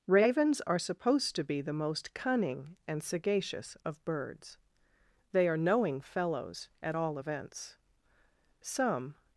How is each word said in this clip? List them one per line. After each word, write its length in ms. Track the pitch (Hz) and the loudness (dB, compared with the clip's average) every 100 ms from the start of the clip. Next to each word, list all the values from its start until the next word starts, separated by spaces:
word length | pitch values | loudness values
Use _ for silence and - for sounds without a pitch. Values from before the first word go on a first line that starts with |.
| - | 6
Ravens 540 | 196 220 254 302 285 | 6 6 6 2 2
are 180 | - 175 | 0 -2
supposed 560 | - 175 240 277 - | -2 -2 2 2 2
to 80 | - | -2
be 180 | 147 143 | -2 -2
the 120 | 143 | -2
most 400 | 151 151 156 - | -2 -2 -4 -8
cunning 640 | - 262 254 165 135 143 180 - | -6 0 2 0 -2 -10 -14 -6
and 160 | 151 | -6
sagacious 760 | - 175 202 202 190 - - - | -4 -2 0 0 -2 -8 -10 -8
of 180 | 165 151 | -8 -6
birds. 540 | - 156 120 - - - _ _ _ _ _ _ _ | -6 -4 -6 -10 -18 -20 _ _ _ _ _ _ _
They 160 | 190 175 | 2 4
are 100 | 160 | 4
knowing 440 | 165 226 196 135 | 4 4 2 -2
fellows, 680 | - 190 175 143 95 - - _ | -4 -2 0 -2 -4 -12 -16 _
at 160 | 165 160 | -6 -2
all 240 | 160 147 | -4 -4
events. 600 | 147 143 - - - _ _ _ _ _ _ _ _ _ | -6 -8 -8 -14 -18 _ _ _ _ _ _ _ _ _
Some 540 | - - 254 139 127 151 _ | -10 -2 0 -2 -6 -14 _